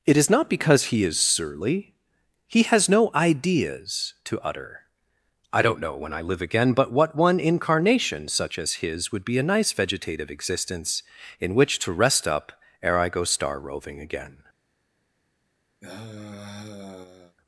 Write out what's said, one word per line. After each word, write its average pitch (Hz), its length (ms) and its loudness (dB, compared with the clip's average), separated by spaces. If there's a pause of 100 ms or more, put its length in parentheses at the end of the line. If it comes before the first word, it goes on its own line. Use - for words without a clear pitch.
It 143 100 8
is 147 140 4
not 285 180 4
because - 360 4
he 110 180 2
is 82 160 0
surly. 87 720 -2 (540)
He 226 160 4
has 220 260 4
no 214 240 4
ideas 143 1000 0 (100)
to - 140 -4
utter. 67 420 -8 (720)
I 110 80 4
don't 95 180 2
know, 78 160 -4
when 76 180 -10
I 80 80 -6
live 87 200 -4
again, 113 320 2
but 131 180 2
what 151 240 2
one 175 240 2
incarnation 165 880 0
such - 300 -4
as 80 180 -4
his 85 360 -4
would 95 140 -6
be 120 120 -2
a 131 60 0
nice 196 280 0
vegetative 85 600 -4
existence 85 720 -6 (360)
in 90 140 -4
which 131 260 4
to - 120 -4
rest 107 360 2
up 76 260 -2 (280)
ere 87 160 2
I 87 120 2
go 90 160 -2
star 71 340 -2
roving 71 400 -12
again. 69 440 -12 (3000)